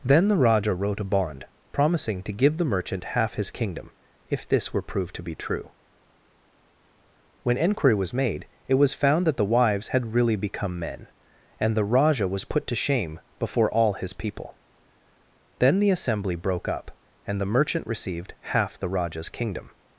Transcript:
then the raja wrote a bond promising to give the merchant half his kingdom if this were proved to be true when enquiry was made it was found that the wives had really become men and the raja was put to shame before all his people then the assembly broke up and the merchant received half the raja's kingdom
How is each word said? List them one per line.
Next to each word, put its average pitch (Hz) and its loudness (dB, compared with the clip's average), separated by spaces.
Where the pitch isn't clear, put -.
then 156 4
the 208 4
raja 110 4
wrote 98 -2
a 101 -4
bond 90 -2
promising 143 0
to 104 -4
give 139 2
the 170 0
merchant 95 -2
half 113 0
his - -2
kingdom 92 -6
if - -4
this - 0
were 98 0
proved 92 -6
to 87 -10
be 85 -8
true - -6
when 120 2
enquiry 160 4
was 98 -2
made 113 -2
it 135 4
was 139 4
found 156 2
that 151 0
the 104 2
wives 110 2
had 117 -2
really 117 2
become 95 -4
men 73 -8
and 113 2
the 107 2
raja 123 4
was 95 -2
put - -2
to 120 -4
shame 95 -2
before 113 0
all 113 2
his - -6
people - -8
then 143 4
the 202 4
assembly 104 0
broke 90 -2
up 82 -6
and 101 -2
the 98 0
merchant 131 0
received 90 -6
half - -2
the 92 -4
raja's 85 -4
kingdom 101 -6